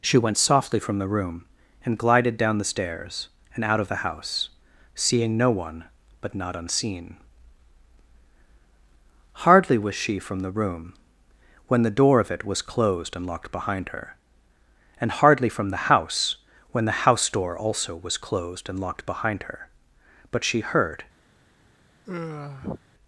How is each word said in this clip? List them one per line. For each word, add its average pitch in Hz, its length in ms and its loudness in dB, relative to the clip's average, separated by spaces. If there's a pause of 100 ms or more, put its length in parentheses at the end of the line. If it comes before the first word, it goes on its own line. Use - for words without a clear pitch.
She - 160 2
went 110 200 4
softly 135 420 2
from 101 180 -2
the 98 100 -2
room, 92 380 -4 (400)
and 117 120 0
glided 120 380 4
down 110 220 2
the 101 80 0
stairs, - 640 -6 (240)
and 117 100 -6
out 107 160 2
of 98 120 -2
the - 80 -4
house, - 520 -6 (460)
seeing 113 420 0
no 123 140 6
one 82 340 -4 (360)
but - 140 -8
not 90 200 -6
unseen: 87 640 -6 (2250)
hardly 175 320 8
was 104 200 -2
she 101 220 -2
from 95 200 -6
the 95 140 -6
room, 92 440 -4 (680)
when 120 160 4
the 113 80 2
door 139 300 8
of 98 100 -2
it 87 140 -6
was 101 160 -2
closed 95 560 0
and 90 100 -6
locked 87 240 -8
behind 92 380 -4
her, - 280 -12 (840)
and 117 100 0
hardly 135 380 6
from 101 220 -4
the - 160 -6
house, - 500 2 (340)
when 113 140 0
the - 180 -2
house 120 260 4
door 87 300 -4
also 107 380 -4
was 87 200 -6
closed 90 520 -6
and 95 100 -6
locked 92 260 -6
behind 104 400 -4
her. - 240 -14 (640)
But - 140 -2
she 117 160 0
heard 95 420 -2 (2000)